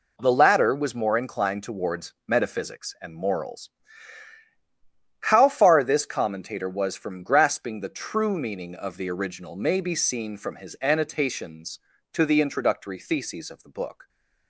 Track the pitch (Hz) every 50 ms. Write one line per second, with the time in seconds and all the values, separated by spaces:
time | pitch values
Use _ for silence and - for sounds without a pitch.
0 | _ _ _ - 113 131 123 131 147 175 208 180 117 110 131 147 147 127 110 120
1 | 110 107 107 117 127 123 - 120 101 95 98 104 101 - 110 95 90 87 85 87
2 | 85 - _ _ _ - 113 120 - - - - 85 - - - - - - _
3 | 95 87 80 82 90 98 95 82 69 - 50 - - - _ _ _ _ - -
4 | - - - - - - - - _ _ _ _ _ _ _ _ _ - _ _
5 | _ _ _ _ - - 220 220 262 277 - - 214 185 165 151 127 117 139 147
6 | - _ - 143 120 104 98 98 90 - 110 95 95 95 92 98 98 95 92 -
7 | - 107 92 92 90 110 131 147 156 143 - - - 123 110 107 92 95 _ -
8 | - - - 214 220 214 202 170 135 113 101 92 90 87 87 - 98 98 85 90
9 | 95 90 90 90 98 95 90 - 90 78 85 92 107 151 185 190 165 185 170 -
10 | - - 127 120 110 107 104 101 - 98 80 - 95 85 - _ 131 139 156 156
11 | 156 151 - - 143 131 - - 104 85 80 80 82 - - - _ _ _ _
12 | _ _ - - 160 143 151 151 151 139 - 135 117 117 104 - - 101 95 90
13 | - - - 139 123 - - 85 78 - - _ _ - _ 101 90 - - _
14 | - _ _ _ _ _ _ _ _